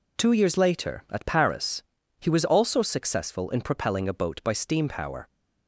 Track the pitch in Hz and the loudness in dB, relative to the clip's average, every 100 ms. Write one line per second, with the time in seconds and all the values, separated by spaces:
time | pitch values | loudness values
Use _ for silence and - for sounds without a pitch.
0 | _ - 233 226 190 185 185 170 - - | _ 0 2 4 4 4 2 2 -6 -8
1 | _ 107 - 160 131 - - - _ _ | _ -6 0 2 2 0 -6 -8 _ _
2 | _ _ - 160 170 170 233 277 214 135 | _ _ 0 2 4 2 4 0 0 -2
3 | - 90 - - 90 123 - 143 113 95 | -2 -2 -4 -6 -4 -4 -2 -4 -2 0
4 | 95 92 87 - 113 110 - 160 151 - | -2 -2 -4 -2 -4 -2 -2 -2 -2 -4
5 | 73 - - _ _ _ | -8 -8 -14 _ _ _